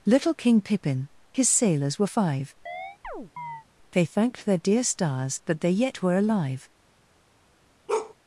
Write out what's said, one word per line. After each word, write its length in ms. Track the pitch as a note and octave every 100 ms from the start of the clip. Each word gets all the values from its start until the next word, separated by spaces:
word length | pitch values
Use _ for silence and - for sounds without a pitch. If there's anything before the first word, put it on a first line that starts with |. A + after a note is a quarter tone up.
Little 300 | - C4 E4+
King 280 | D4+ A#3+ A3+
Pippin, 480 | - G#3 D3+ C3 C#3 - _
his 160 | - B3
sailors 520 | - A3+ D3+ C#3+ -
were 80 |
five; 500 | G3+ - F3+ C3+ C3+ - - - - - G#5 A4+ G#3+ - B5 A#5 - _ -
They 160 | F#3 E3
thanked 400 | - A#3+ - -
their 160 | F#3
dear 200 | - A3
stars 600 | B3 - E3 C3 C3 -
that 160 | - D#3+
they 100 | F3
yet 320 | F#3+ C4 -
were 140 | F3+ F3+
alive. 540 | G#3+ G#3+ C#3 C3 - _ _ _ _ _ _ _ _ _ _ _ - A4 - -